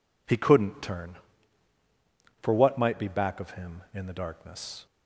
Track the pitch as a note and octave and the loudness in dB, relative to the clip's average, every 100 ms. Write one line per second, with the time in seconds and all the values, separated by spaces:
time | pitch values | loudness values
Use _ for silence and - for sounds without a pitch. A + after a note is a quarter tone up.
0 | _ _ - B2 - C#3 G2+ - - F2+ | _ _ -2 0 6 6 6 -6 -8 -8
1 | E2+ F2+ _ _ _ _ _ _ _ _ | -10 -16 _ _ _ _ _ _ _ _
2 | _ _ _ _ - A2 C3 B2 A#2 A2+ | _ _ _ _ 0 4 4 4 0 0
3 | G#2 F2+ G2 - F#2 - F2+ E2+ - G2 | -4 0 -2 -4 -12 -12 -12 -14 -14 -10
4 | F#2 F2+ F2 D#2+ - F2 - - - _ | -10 -8 -8 -10 -16 -14 -14 -16 -20 _